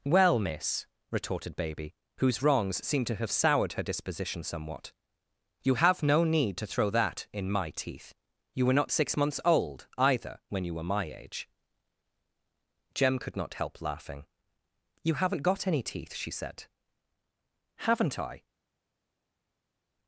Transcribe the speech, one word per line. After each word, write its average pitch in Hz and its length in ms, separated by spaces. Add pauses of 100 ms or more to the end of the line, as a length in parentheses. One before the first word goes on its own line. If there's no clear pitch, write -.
"Well, 165 340
miss," 82 480 (240)
retorted 90 440
Baby, 78 380 (240)
whose 131 260
wrongs 123 460
seemed 131 200
to 110 100
have 110 140
soured 139 420
her - 100
disposition 87 640
somewhat, 78 480 (720)
"you 131 120
have 170 280
no 147 200
need 156 360
to 107 80
throw 107 240
that 101 420
in 98 180
my 92 200
teeth; - 440 (400)
you 127 100
were 127 80
not 139 200
six - 240
months 147 260
old, 117 540
either, 131 500
when 95 160
you 87 100
were 82 120
my 92 260
age." - 380 (1500)
Jem 131 240
could - 160
not 92 200
help - 260
laughing. 73 440 (800)
"You 160 120
haven't 170 280
got 190 240
any 156 160
teeth," - 320
she - 160
said. - 360 (1080)
"Haven't 226 420
I 65 240 (1600)